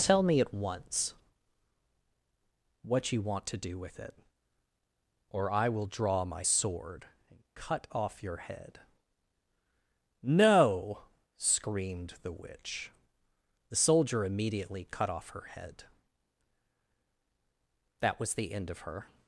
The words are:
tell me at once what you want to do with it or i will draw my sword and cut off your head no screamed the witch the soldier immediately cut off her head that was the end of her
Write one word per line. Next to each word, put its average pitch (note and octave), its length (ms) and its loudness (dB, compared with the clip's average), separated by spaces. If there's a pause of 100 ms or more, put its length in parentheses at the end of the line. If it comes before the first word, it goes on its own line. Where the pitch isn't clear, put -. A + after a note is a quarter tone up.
tell G3 220 6
me E3 160 6
at A#2 120 2
once G2 600 -4 (1700)
what B2 300 0
you A#2 100 0
want G2 240 -4
to - 100 -6
do F#2 220 -6
with F2+ 220 -10
it - 160 -12 (1120)
or G2 220 -2
i G#2+ 180 4
will G#2+ 160 0
draw F#2+ 400 0
my E2+ 180 -8
sword F2+ 680 -2 (220)
and - 120 -20 (140)
cut - 360 -6
off G#2+ 320 -4
your F2 140 -6
head - 420 -14 (1400)
no C3 800 6 (340)
screamed F#2 880 -2
the F2+ 80 -6
witch - 600 -12 (760)
the A#2 40 -10
soldier C3 500 4
immediately G2 600 -2
cut - 240 -2
off E2 220 -6
her - 160 -12
head - 360 -14 (2250)
that G#2+ 220 0
was A2+ 140 -4
the G2 180 -6
end F#2+ 180 -6
of - 100 -10
her E2+ 280 -10 (180)